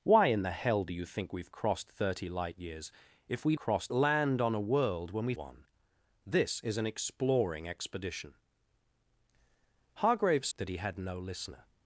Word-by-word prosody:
"Why 215 -1 +9
in 105 -3 +3
the 95 -1 -1
hell 100 +4 +1
do 90 - -7
you 90 0 -5
think 95 +1 -6
we've 90 -2 -8
crossed - - -1
thirty 95 -2 -2
light 90 -1 -4
years 80 -3 -9 0.4
if 120 +4 -5
we 155 0 +5
crossed 150 - -1
land 140 0 +4
on 115 -2 +3
a 105 - 0
world 105 - +1
when 110 +2 -2
we 125 - +1
one? 65 - -11 0.6
This - - +2
is 110 -1 -3
an 110 -1 0
exploring 110 - 0
expedition" 90 - -6 1.6
Hargraves 205 - +4
that 95 - -6
he 90 - -4
had 95 0 -5
no 95 -1 -6
listener. 90 -1 -8
105 Hz, 165 wpm, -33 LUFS, 90-130 Hz, 1.6 s, Why